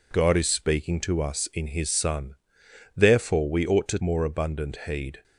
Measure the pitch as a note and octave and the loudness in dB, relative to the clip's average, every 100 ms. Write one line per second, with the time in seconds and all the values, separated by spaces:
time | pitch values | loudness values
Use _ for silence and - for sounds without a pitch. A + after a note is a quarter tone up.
0 | _ F#2 E2 F2 D#2+ - - D#2 D#2+ E2+ | _ 0 4 2 0 -2 0 0 0 -4
1 | - E2+ D2 C#2 - - D#2 D2+ D2+ - | -2 -2 -2 -6 -8 -6 -6 -4 -4 -2
2 | E2+ D2+ C2+ - _ _ - - - - | -2 -4 -8 -16 _ _ -20 -20 -16 4
3 | G2+ A#2+ - E2+ D2 E2+ E2 G2 - G2+ | 6 6 4 0 2 0 2 2 2 -4
4 | F2 E2 D#2+ D#2 D#2+ D2+ D2 C#2 - D2 | 0 0 -2 -2 -4 -4 -6 -8 -8 -6
5 | C2+ - _ | -6 -12 _